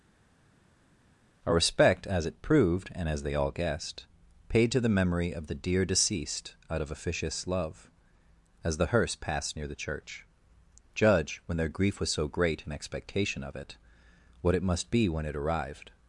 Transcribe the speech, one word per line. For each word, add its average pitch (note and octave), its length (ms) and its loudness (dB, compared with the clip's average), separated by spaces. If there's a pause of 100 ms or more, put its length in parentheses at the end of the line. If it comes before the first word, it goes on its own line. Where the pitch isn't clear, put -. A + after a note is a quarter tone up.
(1400)
A F2 80 0
respect, F#2+ 540 4
as E2+ 220 0
it - 160 -10
proved, F#2+ 500 4
and E2+ 160 -2
as D2 140 -2
they D2 100 -2
all C#2+ 160 0
guessed, D2+ 560 -6 (420)
paid A#2 240 4
to C3 80 2
the A#2 100 2
memory F2 420 2
of D#2+ 160 -10
the E2 80 -4
dear F2+ 300 0
deceased, - 720 -2 (140)
out D#2 120 -2
of D2 100 -6
officious - 560 -6
love, F2+ 420 -6 (760)
as D#2+ 140 -2
the F2 100 2
hearse G#2+ 280 2
passed - 420 -6
near D2+ 120 -6
the C#2+ 80 -8
church. - 500 -10 (680)
Judge, G2 520 4
when E2+ 120 -2
their D#2+ 120 2
grief F#2+ 320 0
was E2+ 100 -2
so D#2 160 -2
great E2 380 0
in D2 80 -8
expectation - 680 -6
of C#2 140 -10
it, - 220 -12 (640)
what F2 140 4
it E2+ 80 0
must F2+ 280 0
be A#2 160 4
when D#2+ 180 -2
it D2 100 -6
arrived. D2 560 -4 (160)